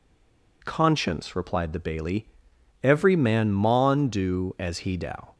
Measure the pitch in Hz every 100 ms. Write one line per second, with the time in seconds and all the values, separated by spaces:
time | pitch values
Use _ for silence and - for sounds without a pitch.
0 | _ _ _ _ _ _ - - 160 151
1 | - 80 - 92 87 87 82 82 82 80
2 | 78 101 - - _ _ _ _ 127 151
3 | 196 185 117 113 107 98 110 123 135 139
4 | 139 104 92 92 92 - 90 85 98 90
5 | 76 - -